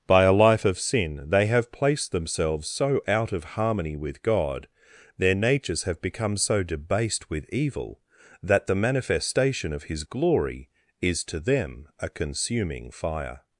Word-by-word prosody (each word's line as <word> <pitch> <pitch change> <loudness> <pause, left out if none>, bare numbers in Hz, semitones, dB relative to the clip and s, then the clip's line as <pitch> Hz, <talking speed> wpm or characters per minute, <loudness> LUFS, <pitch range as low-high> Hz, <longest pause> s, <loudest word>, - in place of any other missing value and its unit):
By 95 0 +8
a 95 0 +7
life 110 +2 +7
of 90 -1 +2
sin, 75 - -1
they 100 +3 +5
have 120 +2 +2
placed 140 +1 0
themselves 80 -3 -2
so 140 -1 0
out 110 +3 +1
of 95 -6 -4
harmony 105 -8 -2
with 75 -2 -9
God, 65 -3 0 0.5
their 95 0 +4
natures 120 +8 +1
have 90 -4 -5
become 105 +2 -3
so 100 0 +2
debased 85 +7 -2
with 75 -3 -7
evil, 135 +1 -4 0.4
that - - +2
the - - +2
manifestation 125 - 0
of 75 0 -7
His 80 -2 -6
glory 65 -2 -1 0.3
is 90 -1 0
to - - -7
them 75 - -2
a - - -5
consuming 75 - -4
fire. 70 -5 -7
95 Hz, 155 wpm, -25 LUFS, 75-115 Hz, 0.5 s, By